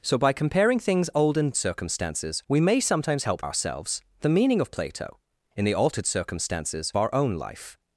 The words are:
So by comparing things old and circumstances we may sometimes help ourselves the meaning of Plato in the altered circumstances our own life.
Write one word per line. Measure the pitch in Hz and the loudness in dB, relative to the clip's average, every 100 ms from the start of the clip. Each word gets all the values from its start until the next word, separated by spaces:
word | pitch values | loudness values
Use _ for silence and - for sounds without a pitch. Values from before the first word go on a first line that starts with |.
So | - 127 | 0 2
by | 139 | 2
comparing | 135 156 185 214 254 | 2 0 2 4 2
things | - 185 170 | 2 2 2
old | 147 151 151 | 2 2 2
and | 147 - | 0 0
circumstances | 95 85 90 - 85 78 80 - - | -4 -4 -6 -4 -4 -4 -6 -8 0
we | 143 | 4
may | 175 254 | 4 2
sometimes | - 165 151 143 | 2 0 0 -2
help | 123 90 | -2 -2
ourselves | 71 - - 65 - - _ _ | -4 -4 -4 -6 -6 -8 _ _
the | 147 | 2
meaning | 170 262 226 | 4 4 2
of | 131 | 0
Plato | - 73 - - - _ _ _ - | -4 -6 -6 -12 -12 _ _ _ 0
in | |
the | 104 | 2
altered | 92 143 - - | 4 2 0 -2
circumstances | 95 85 85 - 87 78 80 80 101 | -4 -4 -6 -4 -4 -4 -6 -2 0
our | 110 | 0
own | 131 139 | 2 0
life. | 85 55 - - - _ | -2 -6 -12 -18 -20 _